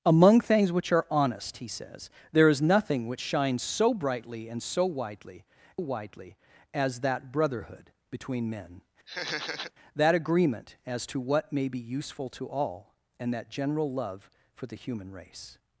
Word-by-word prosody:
"Among 180 +7 +10
things 215 -5 +4
which 180 0 -1
are 165 -1 +5
honest," 135 -9 0
he - - -11
says, - - -10 0.2
"there 155 0 +9
is 150 -3 +4
nothing 155 - +3
which 125 +2 -6
shines 130 -1 0
so 225 - +3
brightly 120 - -5
and 115 -1 -7
so 180 +10 0
widely 125 - -6 0.3
widely - - -8 0.4
as 135 -3 -1
that 130 -1 -2
brotherhood 145 -8 -3 0.2
between 120 -4 -5
men, 95 -4 -11 1.1
that 155 +3 +6
agreement 165 - +1
as 120 -2 -5
to 140 - -5
what 145 +5 -1
may 135 -1 0
be 130 -1 -5
useful 130 +2 -7
to 130 +2 -10
all, 135 -10 -5 0.2
and 120 -1 -3
that 115 -1 -8
general 145 +3 -2
love 110 -7 -7 0.2
for 130 - -10
the 110 -2 -12
human 110 -6 -9
race. 95 -3 -15
135 Hz, 155 wpm, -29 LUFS, 120-155 Hz, 1.1 s, Among